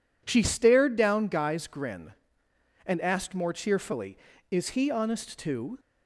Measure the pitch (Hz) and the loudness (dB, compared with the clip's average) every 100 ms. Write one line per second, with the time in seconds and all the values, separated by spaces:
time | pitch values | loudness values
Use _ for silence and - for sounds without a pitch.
0 | _ _ - 240 196 - 233 254 285 226 | _ _ 0 2 2 4 6 8 6 4
1 | 208 214 208 160 151 165 - 143 135 92 | 2 2 0 -2 -2 -4 -6 -8 -6 -8
2 | 82 - _ _ _ _ _ _ - 170 | -14 -20 _ _ _ _ _ _ -4 -2
3 | 175 190 - 185 170 170 214 196 - 135 | 0 -2 -4 -4 -4 -4 0 0 0 -6
4 | 98 98 - - _ 180 - 254 285 233 | -6 -12 -20 -20 _ -4 -2 -2 -2 -2
5 | 220 226 - - 160 127 135 254 _ _ | -2 -4 -8 -8 -4 -4 -4 -10 _ _